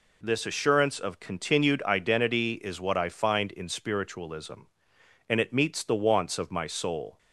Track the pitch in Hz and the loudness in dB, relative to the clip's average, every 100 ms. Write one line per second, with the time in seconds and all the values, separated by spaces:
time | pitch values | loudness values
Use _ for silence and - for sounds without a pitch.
0 | _ _ 110 113 - - 147 143 143 - | _ _ -2 -2 -2 0 4 4 4 0
1 | 98 87 - 92 - 147 147 139 98 98 | -6 -8 -10 -8 2 4 4 2 0 0
2 | 92 113 120 117 117 113 101 85 92 92 | 2 2 2 0 -2 -4 -8 -4 -2 0
3 | 87 - 110 104 101 - 87 - 113 101 | 0 0 2 2 0 -6 -8 -6 -2 -2
4 | 95 90 82 80 76 - - _ _ _ | -4 -8 -8 -10 -10 -16 -20 _ _ _
5 | _ _ - 113 107 123 160 - - 110 | _ _ 0 0 2 0 0 -2 -2 2
6 | 107 104 82 - 85 90 80 - 90 80 | 4 4 2 -4 -4 -4 -4 -4 -4 -4
7 | 53 - _ | -6 -14 _